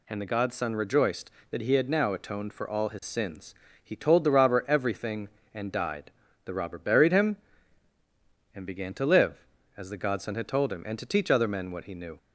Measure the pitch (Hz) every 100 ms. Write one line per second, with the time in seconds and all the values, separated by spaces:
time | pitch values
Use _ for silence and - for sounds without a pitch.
0 | _ 107 101 117 123 - 120 110 101 139
1 | 113 87 - _ _ 120 117 135 127 156
2 | 113 95 - 104 104 - - 107 107 104
3 | - - 98 78 - - - _ _ -
4 | 160 170 151 135 131 123 - 147 127 104
5 | 113 107 101 _ _ 107 101 98 85 76
6 | - _ _ _ - 92 85 82 104 117
7 | 156 185 214 202 _ _ _ _ _ _
8 | _ _ _ _ _ - 92 92 95 -
9 | 139 180 92 - _ _ _ - 92 98
10 | 101 98 - 104 110 135 135 90 104 110
11 | - 202 190 127 110 98 92 87 92 90
12 | 85 78 _